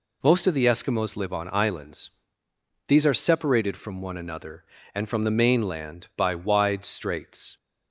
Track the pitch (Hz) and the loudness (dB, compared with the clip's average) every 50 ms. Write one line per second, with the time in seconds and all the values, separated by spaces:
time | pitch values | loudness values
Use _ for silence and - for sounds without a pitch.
0 | _ _ _ _ - 135 175 175 - 185 156 139 123 120 117 - - - 120 113 | _ _ _ _ 4 4 4 6 4 0 2 4 4 4 4 2 0 -2 -2 0
1 | 110 104 - 104 98 87 90 82 85 92 95 101 107 110 90 78 73 76 73 - | -2 -4 -4 -4 -4 -4 -4 -6 -6 -2 0 0 0 0 0 -4 -10 -14 -12 -12
2 | - - _ _ _ _ _ _ _ _ _ _ _ _ _ _ _ - 139 151 | -12 -12 _ _ _ _ _ _ _ _ _ _ _ _ _ _ _ 2 4 4
3 | 143 151 131 - - - 165 160 - 147 127 117 101 101 92 - - 110 95 92 | 4 4 2 2 2 2 2 2 2 2 2 2 2 0 -6 -6 -10 -10 -8 -6
4 | 95 92 90 90 85 87 82 80 85 82 78 85 _ _ _ - - - _ 101 | -8 -8 -8 -8 -8 -8 -10 -10 -10 -12 -14 -16 _ _ _ -20 -20 -10 _ -6
5 | 107 - - 107 107 110 110 113 117 120 127 120 110 95 82 80 78 78 78 85 | -4 -2 -2 0 0 2 2 4 4 4 4 2 0 -2 -4 -6 -8 -10 -12 -14
6 | - _ _ - 98 92 90 85 90 104 104 104 101 101 101 98 98 - - - | -18 _ _ -2 0 0 0 -2 0 2 4 4 4 2 0 -2 -4 -6 -8 -4
7 | - 101 87 80 73 _ - - - - - _ _ _ _ _ _ _ | -4 -4 -4 -4 -6 _ -12 -10 -10 -10 -10 _ _ _ _ _ _ _